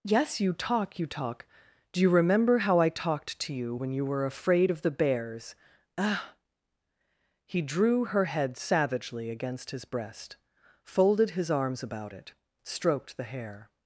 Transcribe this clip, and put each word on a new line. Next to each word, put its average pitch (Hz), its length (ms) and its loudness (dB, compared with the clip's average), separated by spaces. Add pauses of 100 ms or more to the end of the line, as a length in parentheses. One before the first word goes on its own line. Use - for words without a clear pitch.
"Yes, 220 360 0
you 190 140 2
talk 214 440 -4
you 175 80 -2
talk. 135 400 -6 (460)
Do 180 100 0
you 185 80 8
remember 202 500 6
how 196 200 4
I 165 100 6
talked - 500 -4
to - 140 -6
you 120 220 -4
when 131 200 -4
you 139 120 -2
were 139 200 -2
afraid 180 460 2
of 165 120 -2
the 165 100 0
bears 117 640 -2 (420)
ah!" 202 380 -2 (1080)
He 180 160 -2
drew 214 440 2
her 196 200 0
head 143 320 -2
savagely 123 720 -2
against 123 420 -8
his 131 140 -10
breast, 110 500 -8 (480)
folded 202 480 4
his 170 180 -4
arms 135 320 0
about 107 320 -8
it, - 200 -18 (280)
stroked - 560 -2
the 135 60 -8
hair. 107 460 -10 (160)